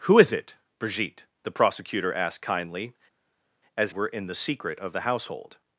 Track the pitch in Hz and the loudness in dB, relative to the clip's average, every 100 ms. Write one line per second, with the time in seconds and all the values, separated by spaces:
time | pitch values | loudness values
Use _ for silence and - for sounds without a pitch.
0 | - 220 160 92 - - _ _ 110 101 | 8 8 8 4 -6 -20 _ _ -6 -4
1 | 104 - - _ - - 110 - 92 104 | -6 -8 -20 _ -12 2 2 2 -6 -2
2 | 92 90 85 - - 90 85 87 117 _ | -2 -2 -4 -4 -4 -4 -4 -10 -12 _
3 | _ _ _ _ _ _ _ - 107 92 | _ _ _ _ _ _ _ -4 -2 -2
4 | 104 110 92 90 - 117 - 76 95 95 | -4 -6 -8 -6 -6 -4 -6 -8 -8 -6
5 | 113 123 - 73 - - _ | -4 -4 -6 -12 -14 -20 _